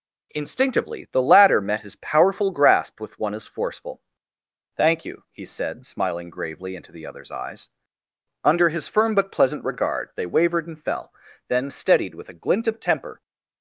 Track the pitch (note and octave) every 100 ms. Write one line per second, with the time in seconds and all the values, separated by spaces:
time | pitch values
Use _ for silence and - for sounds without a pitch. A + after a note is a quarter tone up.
0 | _ _ _ D3+ C#3+ - C4+ - - C#2+
1 | - C3 B2+ F#3+ G3 A2+ G2 G#2 G#2 -
2 | - D3+ F#3+ F#3+ G3 D3 C#3+ F#2+ D#2 _
3 | A2 - G#2+ G#2+ - - F#2+ - - C2+
4 | _ _ _ _ _ _ _ - D#3+ E3
5 | F#2 - _ - F#2 - E2+ D#2+ - -
6 | F#2+ F2 E2+ F2 E2 D#2+ F#2 F2+ E2 E2
7 | D2+ C#2 C#2 C2+ B1+ G#2 - _ _ _
8 | _ _ _ _ C#3+ E3+ F3 D#3+ - G#3+
9 | A3 G3+ F#3+ - C3 C#3+ B2+ B2+ F2+ C2
10 | - - F2+ C3+ E3+ E3+ D#3 D#3 - C#2+
11 | - _ - - _ B2 C#3 - - E3+
12 | F#2+ E2 E2+ F2 C#3 G3+ A3+ A3 - D#3
13 | D2 B1+ _ _ _ _